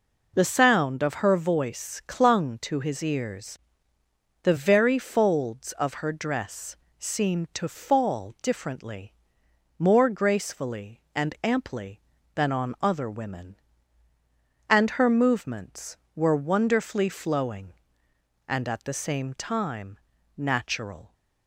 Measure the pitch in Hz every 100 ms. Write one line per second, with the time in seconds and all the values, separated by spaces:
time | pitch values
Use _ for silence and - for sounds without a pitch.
0 | _ _ _ - 180 - 254 214 139 131
1 | 147 - 202 185 165 165 127 - - -
2 | - - 247 226 143 117 - 151 143 139
3 | 160 143 113 98 - - _ _ _ _
4 | _ _ _ _ - 156 143 202 233 262
5 | - 240 214 156 123 120 - - 143 -
6 | 156 156 156 135 104 - - - _ _
7 | - - 202 175 165 - 165 - - 269
8 | 240 120 95 - - 240 - 131 113 101
9 | 95 _ _ _ _ _ _ _ 170 220
10 | 254 196 202 202 - - 131 113 101 110
11 | _ 147 151 - 214 254 - 120 98 101
12 | _ _ _ - 147 131 127 - 196 165
13 | 120 104 107 90 92 98 _ _ _ _
14 | _ _ _ _ _ _ - 214 220 -
15 | 247 233 247 233 - 110 92 - - -
16 | _ - 160 151 143 196 226 226 - 214
17 | 196 - 165 147 127 101 95 - _ _
18 | _ _ _ _ - 135 120 113 - 135
19 | - 143 131 131 - 226 185 113 98 101
20 | _ _ _ - 143 123 - - 104 85
21 | - _ _ _